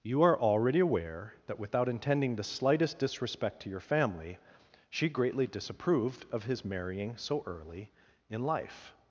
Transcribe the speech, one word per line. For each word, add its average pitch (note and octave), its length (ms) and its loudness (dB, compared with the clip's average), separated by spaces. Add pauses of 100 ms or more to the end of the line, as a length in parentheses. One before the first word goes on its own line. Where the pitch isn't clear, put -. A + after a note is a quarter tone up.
You C3 200 4
are E3+ 160 8
already A#2 400 4
aware F#2+ 540 0 (120)
that, A2 140 -6
without B2 280 0
intending C3 480 0
the G#2 80 -4
slightest D3+ 540 2
disrespect - 640 -4
to - 80 -8
your F#2+ 100 -6
family, F#2 600 -2 (500)
she - 200 -2
greatly B2+ 360 2
disapproved A#2+ 840 -2
of G#2+ 140 -4
his B2 200 -4
marrying G2 520 -4
so D3 280 -4
early E2+ 460 -12 (380)
in A2 140 -4
life." - 500 -4 (160)